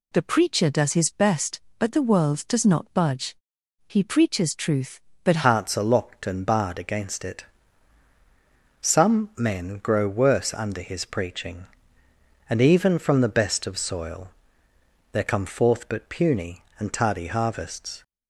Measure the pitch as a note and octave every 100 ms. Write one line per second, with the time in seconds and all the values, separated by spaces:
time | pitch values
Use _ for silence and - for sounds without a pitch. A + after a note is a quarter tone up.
0 | _ F3+ - - F4 - D#3+ D3 D3 E3+
1 | D#3+ - G3+ E3 - - - _ A3+ D#4
2 | A#3+ G3 D3 D3+ - A#3 G#3+ D#3+ - -
3 | D#3+ C3 - - _ _ _ _ _ G#3
4 | F#3 D4+ D#4+ - D#3+ - - C#3 C3 -
5 | - - - E3 C3 A2 - - G#2+ A#2+
6 | - - G#2 F#2 F#2+ A2 F#2+ E2+ F2 G#2
7 | G2 - F2+ - - _ _ _ _ _
8 | _ _ _ _ _ _ _ _ - -
9 | F#3+ A3 G#3 - A#2 F#2 F2+ G2 - G#2+
10 | G#2 G2+ C3+ G#2+ - - G#2+ F#2 G2 F#2
11 | - - F2+ - E2+ F2 F#2+ _ _ _
12 | _ _ _ _ _ A2+ C3+ F3+ F#3+ E3+
13 | - C#3 A#2+ A2+ G2+ - - F#2 - F2+
14 | E2 E2+ F#2 _ _ _ _ _ _ _
15 | _ A2 - A2 F#2 - A#2+ A2+ - A2
16 | _ - E3+ A#2 E2+ F2 _ - G#2 -
17 | A2+ F#2 E2+ A2+ A2+ G#2 E2 - - -
18 | _ _